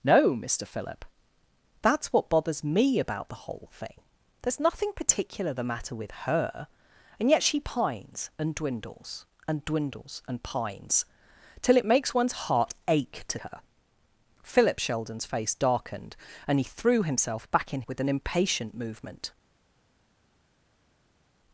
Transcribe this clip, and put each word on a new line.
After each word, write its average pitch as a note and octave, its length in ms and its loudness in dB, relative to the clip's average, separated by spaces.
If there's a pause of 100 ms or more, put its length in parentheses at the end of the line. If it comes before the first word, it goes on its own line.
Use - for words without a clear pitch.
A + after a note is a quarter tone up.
"No, E3 320 6
Mister - 300 -4
Philip; - 400 -8 (760)
that's - 280 2
what - 200 2
bothers D#3+ 320 2
me F3+ 340 2
about G#2 320 -2
the - 160 -12
whole - 260 -10
thing. - 300 -12 (400)
There's B3 180 -4
nothing F#4 360 0
particular - 580 0
the B2 100 -4
matter A#2+ 300 -4
with A2 160 -8 (160)
her; C#3+ 440 -2 (500)
and A#3 100 2
yet D4+ 140 6
she - 160 0
pines - 800 -4
and D#3 160 0
dwindles, - 720 -8 (200)
and D#3 160 -2
dwindles D3+ 640 -4
and B2 140 -6
pines, - 640 -4 (560)
till B3+ 160 6
it G#3 80 4
makes B3+ 300 4
one's B3 340 0
heart B2 240 2 (140)
ache D3+ 400 0
to - 120 -6
her." - 260 -10 (800)
Philip - 380 4
Sheldon's A2+ 460 -4
face A2 280 -2
darkened, A#2 600 0 (320)
and C#3+ 100 4
he C3+ 60 2
threw A#3 400 2
himself B2 480 -2
back - 200 2
in C3+ 160 -4
with B2+ 100 -6
an C#3 100 2
impatient C#3 640 0
movement. A2 600 -10 (2250)